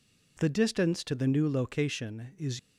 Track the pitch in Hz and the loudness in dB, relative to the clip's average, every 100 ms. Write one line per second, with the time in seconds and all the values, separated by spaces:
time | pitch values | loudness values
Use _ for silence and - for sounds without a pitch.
0 | _ _ _ - 160 143 220 - 170 175 | _ _ _ -2 0 2 2 2 0 0
1 | - 135 131 143 151 135 123 - 147 - | -4 0 2 4 2 0 0 0 -2 -2
2 | 113 110 120 - 147 123 _ | -8 -10 -14 -8 -6 -6 _